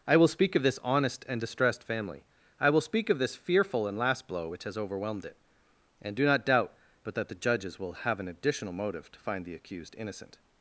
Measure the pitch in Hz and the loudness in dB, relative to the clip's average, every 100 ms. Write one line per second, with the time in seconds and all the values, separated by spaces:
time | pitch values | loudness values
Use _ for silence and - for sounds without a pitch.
0 | - 160 165 - 185 147 131 - 123 139 | 6 6 6 6 2 4 2 0 0 2
1 | 135 - - 120 113 - 127 113 - 113 | 2 -4 -6 -4 -4 2 0 0 -6 -6
2 | 101 71 _ _ _ _ 143 151 - 226 | -6 -10 _ _ _ _ 4 4 2 -2
3 | 220 151 131 - - 185 196 120 104 101 | 0 0 0 -4 2 2 2 0 -2 0
4 | 123 127 - 90 82 87 107 104 101 98 | 0 0 -4 -6 -6 -6 -8 -6 -6 -4
5 | 107 104 - - _ _ _ _ _ _ | -4 -6 -10 -16 _ _ _ _ _ _
6 | 104 104 143 139 135 127 98 _ _ _ | -8 0 2 2 4 2 2 _ _ _
7 | - 107 101 92 123 117 95 - 92 - | -8 -6 -6 -4 0 0 -2 -8 -10 -6
8 | 120 101 92 85 139 143 104 87 104 85 | -4 -4 -6 -4 -4 -2 -8 -4 -4 -6
9 | - - - 95 87 82 - 90 78 - | -12 -12 -6 -6 -8 -12 -12 -14 -12 -12
10 | 107 - - - _ _ | -12 -12 -18 -20 _ _